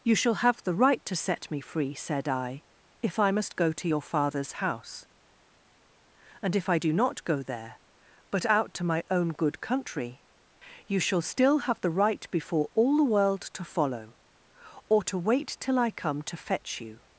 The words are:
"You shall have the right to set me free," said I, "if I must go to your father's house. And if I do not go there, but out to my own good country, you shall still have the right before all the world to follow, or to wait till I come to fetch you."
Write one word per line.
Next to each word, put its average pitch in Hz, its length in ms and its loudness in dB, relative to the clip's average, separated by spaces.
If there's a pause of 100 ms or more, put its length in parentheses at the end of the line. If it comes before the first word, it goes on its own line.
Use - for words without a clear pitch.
"You 226 120 6
shall 226 200 2
have 240 280 2
the 180 100 0
right 254 320 2
to 190 100 -4
set - 360 -4
me 147 100 -4
free," 143 320 -4
said 139 340 -4
I, 131 360 -4 (400)
"if 202 160 -2
I 202 100 4
must 196 260 -2
go 165 160 2
to 170 180 -4
your 151 140 0
father's 143 640 -2
house. 117 420 -6 (1400)
And 190 160 0
if 185 100 -2
I 170 120 2
do 156 160 0
not 233 300 0
go 143 180 0
there, 117 380 -10 (500)
but 202 160 -2
out 214 280 2
to 175 100 -4
my 165 260 0
own 175 220 2
good 151 280 0
country, 147 640 -4 (600)
you 196 120 0
shall 175 220 0
still 269 480 2
have 233 140 -2
the 165 120 0
right 202 360 2
before 160 420 0
all 262 240 4
the 294 140 4
world 196 320 2 (100)
to 180 120 -10
follow, 123 520 -2 (720)
or 214 160 4
to - 140 -4
wait 214 420 0
till 262 180 0
I 240 140 0
come 147 320 -4
to - 140 -8
fetch - 420 -6
you." 113 220 -12 (180)